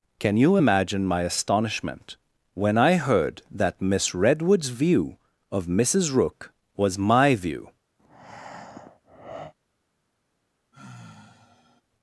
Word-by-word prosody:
Can 105 -1 0
you 155 - +5
imagine 95 - +2
my 90 -1 -2
astonishment 105 +5 -3 0.4
when 105 +4 -1
I 165 +9 +5
heard 175 - -1
that - - -3
Miss 95 -1 -1
Redwood's 160 - +2
view 150 +8 -1 0.3
of 95 -3 -5
Missus 130 - +1
Rook 130 - -2 0.2
was 100 -2 -1
my 120 +7 +4
view? 90 -6 -9
110 Hz, 90 wpm, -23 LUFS, 95-145 Hz, 0.4 s, you